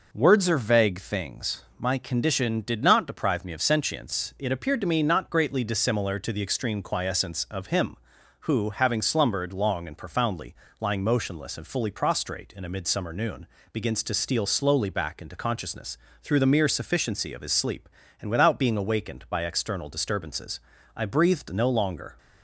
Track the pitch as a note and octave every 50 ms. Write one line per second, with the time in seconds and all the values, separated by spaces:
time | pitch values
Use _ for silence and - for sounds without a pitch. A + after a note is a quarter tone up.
0 | _ _ - G#2+ A#2 E3+ G#3 G#3 F3+ F3+ E3+ C#3 A2 G2+ A#2+ A#2 A2 G#2 F#2 F2
1 | - - G#2+ F#2+ E2+ C#2 A1+ G#1+ - - - - - - - - A#2+ B2 C3+ B2+
2 | C3 - C3 A#2+ A#2+ D#3 - - B2+ A2+ A2+ A2+ G#2 - A#2+ G#2+ B2 E3+ G#3+ A#3
3 | F3 C#3+ G#2+ - - G2+ F2+ F2 - F2+ E2 D#2 - - D3+ D3+ - - - B1
4 | A1+ B1 - - - - - - C#3 B2 C3 B2+ - C4+ C#4 A#3 G3 F3 E3 D#3+
5 | D3+ D3+ E3+ F#3 E3+ - - E3 D#3 C#3 C#3+ C3 A#2+ G#2 A2+ - - B2+ A2 G#2
6 | G2 G2 G2 G2+ - - G#2+ G#2 G2+ F#2+ - - - A#2 G#2+ G#2 F#2 - G#2+ F#2
7 | F2+ F#2+ F2+ - - F2 E2+ - - _ - G2 F#2+ - E3 F#3 C3+ D#2 - -
8 | _ _ _ - - - _ _ - - C3+ A#2 G2+ G#2 G2+ - C3 B2 A#2 A2
9 | - - - D#3+ D3 B2 G2 F#2 F2+ F2+ F#2+ F#2 G2+ G#2+ G2 F2 F2 D#2+ D2+ -
10 | - E2+ - B2+ B2 A2+ F#2+ D#2+ C2 A#1+ - - - - _ _ G#2+ G#2 G#2 G2
11 | F#2+ G#2+ A#2+ A#2+ - - F#2 D#2 C#2 - - E2 E2 - - C3 A2+ G#2+ G2+ -
12 | D3 D#3 D#3+ - - - E2 - - - - G2 F#2+ F2 F#2 G2 E2+ - - G2+
13 | F#2 E2+ E2 F#2+ A2+ A2 D2 - E2+ _ _ - - _ - A#2 G#2 A#2 A2+ -
14 | - - G#2+ - - - C3+ A#2 G2+ - - - C#3 C#3 D3 C3+ G#2+ G2 F2+ G2
15 | D#2+ D2+ - - E2+ D#2 - - - A#2 A#2+ - - F2 - - - - - -
16 | - - - - - - D3 C#3+ C3+ C3 C#3 D3+ D#3 C3+ - - A2 - F3 E3+
17 | - - G2+ - - D#2+ A#1+ B1+ D#2 D2+ - - - C3 F2+ - - - _ -
18 | - - _ _ - G#2 A2 B2 D#3 E3+ C3+ - C#3 A#2+ A2 G#2 G2 G2+ A2 G#2+
19 | - - C#2+ - - - F#2+ E2+ E2+ E2+ - - - - G2+ F2+ D#2 D2 D2 -
20 | - - G#2+ G2 E2 D#2 - - - - - - _ _ - - - - _ -
21 | A2+ G2+ G2 C#3+ E3+ F3+ F3+ - - - F2 G2+ A#2 C3 B2+ A#2 G2+ F#2+ F2 D2
22 | A1 - - - _ _ _ _